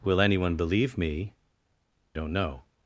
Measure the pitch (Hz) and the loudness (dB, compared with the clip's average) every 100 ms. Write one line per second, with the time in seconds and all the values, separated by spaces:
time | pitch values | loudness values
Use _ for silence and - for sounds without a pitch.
0 | 98 92 101 95 90 82 85 101 131 - | 2 4 4 4 0 0 0 0 0 -2
1 | 82 76 101 _ _ _ _ _ _ _ | -4 -4 -8 _ _ _ _ _ _ _
2 | _ 78 78 92 90 64 - _ | _ -8 -4 -2 -4 -6 -18 _